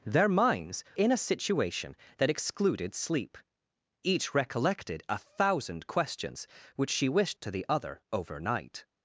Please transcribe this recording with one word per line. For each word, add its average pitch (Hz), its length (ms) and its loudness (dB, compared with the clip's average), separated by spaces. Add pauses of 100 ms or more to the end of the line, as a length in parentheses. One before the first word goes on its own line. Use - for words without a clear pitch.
Their 156 240 4
minds 180 540 2 (140)
in 214 140 4
a 254 60 4
situation 117 760 -2 (220)
that 135 140 4
excluded 135 640 -2
sleep, - 420 -4 (680)
each 175 300 0
recollected 127 760 0
a 104 80 0
thousand 151 720 -2
questions - 600 -4 (280)
which 135 140 0
she 135 200 0
wished 180 320 0
to 107 100 -6
the 95 180 -4
other 107 320 -4 (100)
overnight. 87 760 -4 (200)